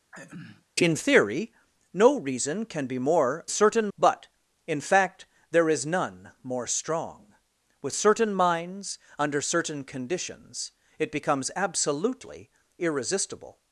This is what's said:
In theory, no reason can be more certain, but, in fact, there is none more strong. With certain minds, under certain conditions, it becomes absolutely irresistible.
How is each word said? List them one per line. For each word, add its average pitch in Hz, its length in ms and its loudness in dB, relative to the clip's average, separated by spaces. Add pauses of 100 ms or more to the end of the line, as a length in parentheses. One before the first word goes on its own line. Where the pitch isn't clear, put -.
(800)
In 170 140 4
theory, 175 580 2 (400)
no 233 280 4
reason 139 440 -4
can 147 220 -6
be 127 120 -4
more 147 500 2
certain, 214 480 2
but, - 320 2 (380)
in 151 120 -2
fact, 185 460 2 (260)
there 165 180 4
is 139 160 0
none 123 460 -4 (120)
more 127 220 -4
strong. 139 680 -6 (460)
With 139 120 -6
certain 214 400 2
minds, 180 680 -2 (200)
under 147 220 0
certain 156 420 -2
conditions, - 880 -8 (260)
it 151 140 -2
becomes 143 440 -2
absolutely 170 960 -4 (260)
irresistible. 156 840 -4 (100)